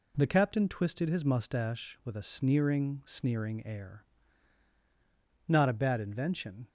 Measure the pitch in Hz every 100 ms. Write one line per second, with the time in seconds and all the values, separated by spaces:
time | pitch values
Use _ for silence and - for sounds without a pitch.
0 | _ - 139 185 202 220 196 - 175 -
1 | 165 175 139 127 - 123 113 113 - -
2 | - 104 - - 131 143 143 143 139 139
3 | - - 123 117 107 110 113 104 95 98
4 | _ _ _ _ _ _ _ _ _ _
5 | _ _ _ _ - 160 135 110 131 120
6 | 101 104 151 185 110 98 123